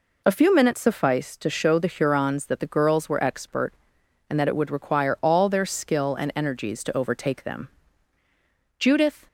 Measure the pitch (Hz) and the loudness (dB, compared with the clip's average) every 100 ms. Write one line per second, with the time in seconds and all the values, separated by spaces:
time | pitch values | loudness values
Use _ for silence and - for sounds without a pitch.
0 | _ _ 196 190 330 349 247 - 233 - | _ _ 0 4 4 6 4 2 -2 0
1 | 139 127 - - 160 - 160 165 170 - | 0 0 -4 -8 -6 0 2 2 0 0
2 | 151 143 139 143 - 127 143 156 151 156 | 2 2 0 -2 -4 -6 -2 0 2 2
3 | - 147 131 - - 131 127 _ _ _ | -2 -2 -2 -4 -10 -6 -6 _ _ _
4 | _ _ _ 147 143 131 147 143 - 147 | _ _ _ -2 0 -2 -4 -6 -2 0
5 | 139 - 156 170 196 190 190 - - 151 | 0 0 2 2 2 0 -2 -8 -2 -2
6 | 139 135 143 - 151 127 107 110 - 131 | -2 -4 -4 -4 -4 -4 -8 -6 -6 -4
7 | 123 123 143 131 - 58 - _ _ _ | -4 -4 -4 -6 -10 -10 -14 _ _ _
8 | _ _ _ _ _ _ _ _ 247 302 | _ _ _ _ _ _ _ _ 2 4
9 | 302 - _ | 2 -2 _